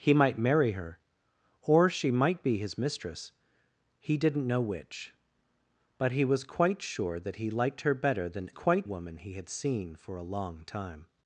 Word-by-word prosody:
He 145 Hz, -1 st, +6 dB
might 135 Hz, -5 st, +5 dB
marry 125 Hz, +1 st, +4 dB
her, 90 Hz, -3 st, -9 dB, 0.6 s
or 165 Hz, +4 st, +7 dB
she 165 Hz, -5 st, 0 dB
might 140 Hz, +8 st, +3 dB
be 125 Hz, -5 st, +1 dB
his 100 Hz, -2 st, -6 dB
mistress, 130 Hz, -, -5 dB, 0.7 s
he 150 Hz, -, 0 dB
didn't 150 Hz, -3 st, +1 dB
know 125 Hz, 0 st, +1 dB
which, 100 Hz, -10 st, -6 dB, 0.9 s
but 130 Hz, -1 st, +1 dB
he 140 Hz, +2 st, +2 dB
was 135 Hz, 0 st, +2 dB
quite 175 Hz, +7 st, +1 dB
sure 85 Hz, -, -4 dB
that 95 Hz, +2 st, -8 dB
he 110 Hz, +1 st, -4 dB
liked 125 Hz, +4 st, -1 dB
her 145 Hz, -, +3 dB
better 130 Hz, -9 st, 0 dB
than 90 Hz, +1 st, -8 dB
quite 175 Hz, +3 st, +1 dB
woman 85 Hz, -, -10 dB
he 95 Hz, +2 st, -12 dB
had 95 Hz, -2 st, -12 dB
seen 105 Hz, -, -3 dB
for 90 Hz, +4 st, -12 dB
a 90 Hz, -, -10 dB
long 90 Hz, -3 st, -7 dB
time. 90 Hz, -5 st, -10 dB
120 Hz, 180 wpm, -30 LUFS, 90-145 Hz, 0.9 s, or